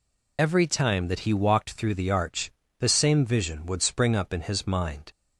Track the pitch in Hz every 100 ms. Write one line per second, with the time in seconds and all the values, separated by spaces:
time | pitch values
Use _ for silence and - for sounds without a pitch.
0 | _ _ _ - 156 180 170 - 131 98
1 | 87 90 110 101 104 107 - - 110 95
2 | 92 98 82 - - _ _ _ 120 -
3 | 151 151 120 120 87 78 85 90 - -
4 | 120 110 92 90 - 101 - 92 87 71
5 | - _ _